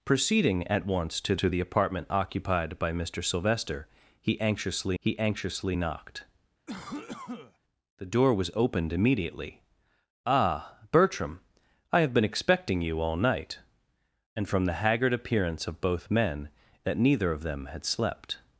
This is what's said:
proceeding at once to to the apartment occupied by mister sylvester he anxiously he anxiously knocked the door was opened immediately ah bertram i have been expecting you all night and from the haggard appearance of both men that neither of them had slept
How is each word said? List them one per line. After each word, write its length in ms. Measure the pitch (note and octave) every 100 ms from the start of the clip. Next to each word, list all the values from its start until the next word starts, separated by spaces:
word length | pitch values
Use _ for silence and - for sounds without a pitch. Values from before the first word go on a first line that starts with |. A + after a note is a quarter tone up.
proceeding 600 | - C3+ - A3 D3+ F2+
at 220 | - G2+ F2+
once 340 | F#2 E2 -
to 140 | -
to 140 | F#2 F#2
the 100 | F2+
apartment 480 | F2 A2 F#2+ F2+ D#2+
occupied 720 | G2 F#2 F#2+ F2 F2+ D#2+ F2
by 140 | E2+
mister 280 | E2+ E2+ -
sylvester 680 | - F2 G2 A2+ - C#2+ - _ _ _
he 180 | - -
anxiously 580 | A2 G#2 G2 - G2 F#2
he 180 | - -
anxiously 580 | A2 G2 F#2+ - G2
knocked 500 | F2+ E2+ D2 - - - _ _ _ - F#3+ - D4 - C6+ C6 A3 B2 _ _ _ _ _
the 80 | F#2
door 280 | A2+ C3+
was 160 | G2+ F2
opened 400 | - B2 F2+ D#2+
immediately 680 | E2+ A2+ B2 E2 - C#2+ - _ _ _ _ _ _ A#2+
ah 520 | C3+ G2 D2+ - - G#2+
bertram 480 | D#3 F#3 - D2+ D#2+ _ _ _ _ _
i 80 | F3
have 140 | D3+
been 100 | B2
expecting 560 | G#2+ - - F3+ - F2+
you 200 | E2 D#2+
all 180 | E2 E2
night 420 | A#2+ F2 D#2+ - _ _ _ _ _ _ _
and 140 | - G2+
from 160 | F#2+
the 160 | F#2 E2
haggard 320 | A2 A#2 B2+
appearance 560 | A#2+ - A2 F2 D#2+ -
of 140 | E2
both 280 | F#2 F2 -
men 380 | A2 G#2 D2 D2 _ _ _
that 160 | - E2+
neither 340 | B2+ C3+ F2+
of 80 | D#2
them 240 | D#2+ C#2+ C#2
had 160 | D2+
slept 580 | - - A2 - - - _